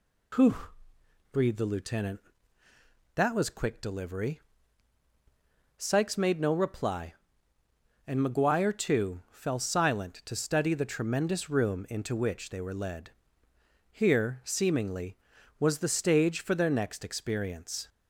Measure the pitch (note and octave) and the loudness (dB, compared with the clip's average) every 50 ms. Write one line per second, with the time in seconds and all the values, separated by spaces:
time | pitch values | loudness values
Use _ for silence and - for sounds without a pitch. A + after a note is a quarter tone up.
0 | _ _ _ _ _ _ - - C4 A#3 - - - - - - - - - _ | _ _ _ _ _ _ 4 6 6 6 6 2 -8 -14 -18 -20 -20 -20 -20 _
1 | _ _ _ _ _ _ - C#3 C3 B2 A2 G#2+ A2+ G#2 G2+ G2 - - A#2 A2 | _ _ _ _ _ _ 0 2 2 2 2 0 0 0 0 -2 -2 -4 -4 -4
2 | G#2 G2 G2 G2+ _ _ _ _ _ _ _ _ _ _ _ _ _ _ _ _ | -2 -4 -6 -8 _ _ _ _ _ _ _ _ _ _ _ _ _ _ _ _
3 | _ _ _ - F#3 A#3+ A3+ G#3+ D#3 - - - - A2+ - - - G#2+ F#2+ F#2+ | _ _ _ 0 0 2 2 0 -2 -2 -2 -4 -4 -4 -4 -6 -10 -6 -6 -6
4 | F#2 F2 F#2 F#2+ G#2 B2+ D#3+ - _ _ _ _ _ _ _ _ _ _ _ _ | -6 -6 -4 -2 -2 -2 -4 -6 _ _ _ _ _ _ _ _ _ _ _ _
5 | _ _ _ _ _ _ _ _ _ _ _ _ _ _ _ _ - - - G3+ | _ _ _ _ _ _ _ _ _ _ _ _ _ _ _ _ -4 2 2 2
6 | G#3+ G#3 - G3+ F#3+ F#3 F3+ D#3+ D3+ D3+ D#3+ E3 F#3+ - - - - G#2+ F#2 F2 | 2 2 0 0 2 2 2 2 2 0 2 2 0 -2 -2 -4 -4 -2 -2 -4
7 | E2+ E2 - _ _ _ _ _ _ _ _ _ _ _ _ _ _ _ _ _ | -8 -10 -14 _ _ _ _ _ _ _ _ _ _ _ _ _ _ _ _ _
8 | _ - C3+ C3 C3+ C3 B2 C#3 C#3 C#3+ D3 E3+ F#3+ G#3 G#3 G#3 - - D#3 A#2 | _ -4 -2 0 0 0 2 2 4 4 4 4 2 0 0 -2 0 2 2 2
9 | G2+ F#2+ F2+ F2 - _ - - - C#3+ C3 B2+ - - - F3+ E3 D#3 A#2+ G#2 | 2 0 -4 -10 -16 _ -20 -8 -4 -4 -2 -2 -2 -2 0 2 2 2 2 0
10 | F#2+ F2 - - _ - A#2 - - - E3 D#3 D3+ D#3+ E3 C#3+ C#3+ - - - | -4 -8 -12 -16 _ -8 -8 -6 -4 0 0 0 2 2 0 0 -2 -4 -4 -4
11 | A#2 A2+ A#2+ C3+ D#3 E3 F#3 F3+ - - C#3+ C#3 A#2+ G#2 F#2+ F2+ G2 - A#2 G#2+ | -2 -2 0 0 0 0 -2 -4 -4 0 2 4 4 4 0 -2 -6 -6 -6 -6
12 | G#2+ - B2+ A2+ A#2+ A2+ F2 - - - - F#2 F2+ F#2 F#2+ G2 G2+ F#2+ F2 E2 | -4 -4 -2 0 0 0 -2 -4 -10 -10 -8 -6 -6 -6 -6 -6 -6 -6 -6 -10
13 | E2+ - _ _ _ _ _ _ _ _ _ _ _ _ _ _ _ _ _ - | -12 -18 _ _ _ _ _ _ _ _ _ _ _ _ _ _ _ _ _ 0
14 | A3 G3 C#3+ A#2 G#2+ A#2 B2+ B2+ _ - - - G3 F#3+ E3 B2+ G#2+ G2 F#2 F#2 | 2 4 4 4 2 -2 -4 -8 _ -6 -2 0 0 2 2 0 0 -2 -4 -6
15 | F2+ F#2 - _ _ _ _ - - - _ _ D3 D#3 D3+ - - - - - | -6 -8 -10 _ _ _ _ -20 -20 -20 _ _ 0 0 0 0 -2 -2 -2 0
16 | - F#3 D#3+ D3+ D#3 E3+ E3 - - - F#3+ E3+ F3 E3 C#3+ A#2 G#2 - - - | 2 4 4 6 4 4 0 -4 -4 -4 0 0 2 2 2 0 0 -2 -6 -12
17 | - F#2 - - _ A#2+ A2 G#2 G2+ F#2+ F2 E2 E2 - - - - - _ _ | -10 -10 -10 -8 _ -2 -2 -2 -2 -4 -6 -8 -10 -10 -10 -10 -10 -12 _ _
18 | _ | _